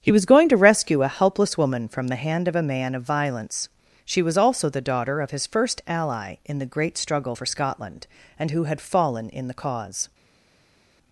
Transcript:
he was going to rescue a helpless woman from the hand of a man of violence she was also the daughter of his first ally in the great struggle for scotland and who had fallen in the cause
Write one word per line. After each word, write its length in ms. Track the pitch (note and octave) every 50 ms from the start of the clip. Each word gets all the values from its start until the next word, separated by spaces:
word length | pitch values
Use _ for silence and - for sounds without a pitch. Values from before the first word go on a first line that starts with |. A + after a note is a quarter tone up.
he 100 | - A3
was 140 | G#3 G#3+ F#3
going 240 | - C4 D4 E4+ D#4+
to 80 | C4+
rescue 460 | F#3+ G3 G#3 A3 - - - D#3+ C#3 C3
a 40 |
helpless 520 | C3+ - - F#3+ G3 - - G3+ - - -
woman 280 | D3+ C3 C3 A#2+ A#2
from 200 | A2 - C#3 B2+
the 80 | B2 B2+
hand 320 | A2+ C3+ D#3 D#3+ E3+ F3+
of 80 | F3 D#3+
a 80 | E3+ E3
man 320 | C#3+ C3+ C3 C3 B2+ C3
of 80 | B2+ A#2+
violence 680 | C3+ D3 D3 D3 C#3+ B2 A#2 G#2+ - - - - - _ _ _ _ _ _ _
she 160 | - - F#3+
was 160 | F3 E3 D#3
also 320 | F#3+ G#3 B3+ B3+ - - D3+
the 100 | - C#3
daughter 400 | B2 C#3 B2+ B2 A#2 C3 C#3 D3+
of 120 | C#3+ -
his 140 | D3 C3+ -
first 360 | - - A3 B3+ A#3+ - - _
ally 500 | - E3+ E3 E3 D3 B2 A2 G2+ F#2+ - _ _
in 120 | - D3
the 80 | C#3 C3+
great 300 | B2+ - D#3 D#3 E3+ _
struggle 400 | - - - D#3 D3 C3+ B2+
for 140 | A#2+ - B2+
scotland 640 | - - - D3 C3+ - - A2 F#2+ D#2 E2 - _ _ - - - _
and 140 | - D#3 D#3+
who 140 | D3 E3+ E3
had 160 | D3 D#3 C#3+
fallen 480 | - - - F#3 E3+ D3 A#2+ A2+ A2+ G#2
in 180 | - C3+ C3
the 60 | B2 B2+
cause 560 | - - C#3+ B2+ A#2 G#2+ F#2+ F#2+ - - - _ _ _ _ _ _ _ _ _ _ _ _ _ _ _ _ _ _ _ _